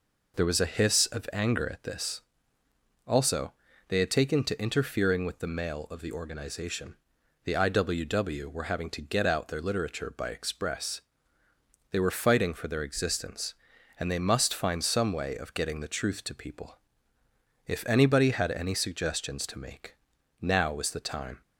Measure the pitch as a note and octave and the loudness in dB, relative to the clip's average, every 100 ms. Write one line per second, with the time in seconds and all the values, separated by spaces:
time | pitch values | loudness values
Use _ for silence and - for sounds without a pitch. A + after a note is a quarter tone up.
0 | _ _ _ - F2 F2 F2+ - G#2+ - | _ _ _ 0 2 2 0 2 4 4
1 | - A2 - G#2 G#2+ A#2+ - - - - | 2 -2 -6 -2 0 0 -2 -6 -8 -6
2 | - - _ _ _ _ _ _ _ _ | -6 -8 _ _ _ _ _ _ _ _
3 | - A#2+ C3+ D2+ C2+ _ _ - _ F#2+ | 2 4 4 0 -4 _ _ -20 _ 2
4 | F#2 - C3+ D#3 - - A2 C#3+ C3+ - | 4 4 4 2 0 -2 0 0 0 2
5 | G2 F#2 F2+ - E2+ E2 E2+ D2+ - F2+ | 4 4 0 -4 -4 -2 -4 -6 -8 -10
6 | E2+ F2 D#2+ D#2 E2 - E2+ - D2 - | -8 -8 -8 -8 -8 -8 -6 -6 -10 -16
7 | _ _ _ _ - D#2+ F#2+ G2 F2+ F2 | _ _ _ _ -2 2 4 4 2 0
8 | D#2 G#2 F#2 C#2+ C#2+ D#2+ D#2+ F2 E2 - | 2 0 0 -4 -6 -8 -4 -4 -4 -8
9 | D2 G2+ G2 D#2+ - D#2 F2 G2 D#2 - | -2 2 2 2 -2 -4 -2 -2 -2 -6
10 | - - A#1+ - - - F2+ C2 - - | -10 -6 -6 -4 -8 -4 -4 -2 -6 -8
11 | _ _ _ _ _ _ _ _ _ G2 | _ _ _ _ _ _ _ _ _ 2
12 | F#2 - A#2+ A#2+ F#2 D#2+ D#2+ D#2+ D2 - | 2 4 4 6 4 -2 -6 -4 -4 -4
13 | F2 - - - - - _ - _ - | -2 -2 -6 -8 -10 -10 _ -20 _ -6
14 | F2+ F2 F2+ B2 - - F#2+ E2+ - A#2+ | -2 0 4 4 2 0 0 0 0 2
15 | A2+ E2 C#2 C2 - - D#2+ D2+ D2+ - | 2 0 -4 -6 -8 -4 -2 -4 -6 -2
16 | G#2+ F2+ - - C#2+ - - - _ _ | -2 -2 -8 -10 -12 -12 -16 -16 _ _
17 | _ _ _ _ _ _ - G#2+ - A#2 | _ _ _ _ _ _ -6 -4 2 6
18 | C#3 C3+ C3+ - F2 - F2+ F#2+ F#2+ E2+ | 8 8 4 2 0 0 -2 -2 -2 -2
19 | E2 - - C#2 - - C2 C2+ - _ | -2 -2 -6 -8 -8 -8 -12 -14 -18 _
20 | _ _ _ _ F2 F#2+ D#2 D2 C#2 - | _ _ _ _ 2 4 4 0 -4 -4
21 | - D2+ C2 - _ | -6 -6 -8 -12 _